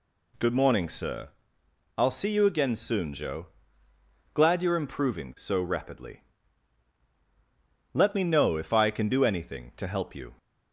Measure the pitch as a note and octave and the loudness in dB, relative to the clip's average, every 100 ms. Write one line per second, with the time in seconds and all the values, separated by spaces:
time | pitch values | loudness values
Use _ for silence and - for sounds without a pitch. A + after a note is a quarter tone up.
0 | _ _ _ - A#2 A#2+ C3+ A2 E2 - | _ _ _ -2 0 2 2 2 0 -4
1 | D#2+ A1+ G#1+ _ _ _ _ _ _ - | -6 -6 -10 _ _ _ _ _ _ 0
2 | B2+ - G#3 G#3 G3+ D#3 C3+ A2 - A2 | 0 0 0 2 2 2 0 0 0 -2
3 | D#2+ C#2+ C#2+ D2 F2 _ _ _ _ _ | -2 -6 -6 -8 -12 _ _ _ _ _
4 | _ _ _ - D#3 F3 F3 E3+ D3 - | _ _ _ 2 4 4 0 -2 -4 -2
5 | C#3 F2 C2+ - - F#2+ F2 E2 - C#2+ | -2 -2 -10 -8 -2 -2 0 -4 -6 -14
6 | B1 - _ _ _ _ _ _ _ _ | -14 -16 _ _ _ _ _ _ _ _
7 | _ _ _ _ _ _ _ _ _ B2+ | _ _ _ _ _ _ _ _ _ 0
8 | G3+ G3 F3+ D#3 A2+ D#2+ D#2+ A2+ G#2+ G#2+ | 2 2 2 4 4 0 2 4 4 2
9 | G#2+ C3 B2 F#2 D#2 C2 A#1+ - - G2 | 0 2 2 0 -6 -12 -12 -8 -4 -4
10 | F2+ D2 B1 - _ _ _ | -6 -10 -14 -18 _ _ _